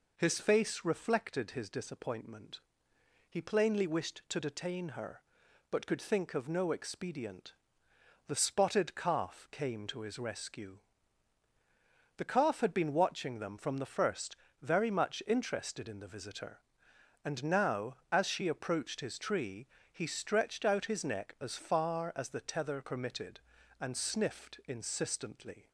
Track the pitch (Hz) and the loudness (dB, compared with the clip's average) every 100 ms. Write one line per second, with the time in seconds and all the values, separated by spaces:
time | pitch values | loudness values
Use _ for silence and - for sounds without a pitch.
0 | _ _ 170 - - 214 214 - 170 156 | _ _ 2 4 6 6 6 0 0 0
1 | - 226 - 139 113 135 104 127 - 135 | 2 2 2 -4 -2 -4 -4 -6 -6 -8
2 | - 117 110 110 104 - _ _ _ _ | -4 -4 -6 -14 -14 -18 _ _ _ _
3 | _ _ _ 175 160 214 214 208 185 160 | _ _ _ -8 2 4 4 4 2 2
4 | - - _ - 147 - 175 180 175 117 | -2 -10 _ -2 -2 -4 -4 -4 -6 -6
5 | 107 - _ _ _ _ _ 156 - 156 | -8 -10 _ _ _ _ _ -4 0 -2
6 | - 208 170 151 127 170 180 131 - - | 2 0 2 -2 0 0 2 0 -4 -8
7 | 180 143 110 92 - _ _ _ _ _ | -6 -4 -6 -8 -16 _ _ _ _ _
8 | - _ - 147 - - 196 208 175 - | -20 _ -4 2 4 6 6 6 2 0
9 | 180 147 92 - - - 139 113 104 123 | 2 2 2 -6 -18 -4 -2 -2 -6 -8
10 | 107 113 120 104 - - 98 95 _ _ | -8 -6 -6 -6 -10 -10 -12 -14 _ _
11 | _ _ _ _ _ _ _ _ _ _ | _ _ _ _ _ _ _ _ _ _
12 | _ - 131 240 311 - 214 185 160 143 | _ -8 2 6 6 4 2 2 2 4
13 | 185 - 143 117 101 101 151 135 131 - | 4 2 -6 -4 -6 -4 -2 -2 -2 2
14 | 147 - - - _ _ 135 170 226 190 | 2 2 -10 -12 _ _ 2 2 4 2
15 | 147 - - 247 - - - - 110 101 | 0 -2 0 0 0 -4 -4 -8 -8 -10
16 | 98 101 98 - - - _ _ _ - | -10 -10 -10 -10 -10 -12 _ _ _ -20
17 | _ _ 151 135 147 185 185 104 113 131 | _ _ -4 -2 2 4 4 2 -2 -10
18 | _ 175 190 - 185 143 - 165 - - | _ 2 4 0 0 0 0 0 0 -6
19 | 123 - - 202 107 95 127 _ _ - | -6 -6 -2 -2 -2 -8 -14 _ _ -8
20 | 123 - - 214 - - 220 202 - 208 | -6 -4 2 2 2 0 2 2 0 -2
21 | 151 101 - - 127 - - 165 160 165 | 0 -2 -4 -10 -8 -8 0 2 2 -2
22 | 165 - - 120 - 170 147 139 - 127 | -4 -6 -6 -6 -4 -4 -2 -4 -4 -4
23 | 123 - 95 - _ - - - 131 123 | -4 -6 -10 -12 _ -20 -20 -8 -4 -2
24 | - 214 202 - - - - 120 - - | -2 0 0 -2 -16 -16 -8 -6 -4 -4
25 | - - 110 113 - 104 - | -2 -2 -6 -8 -14 -14 -16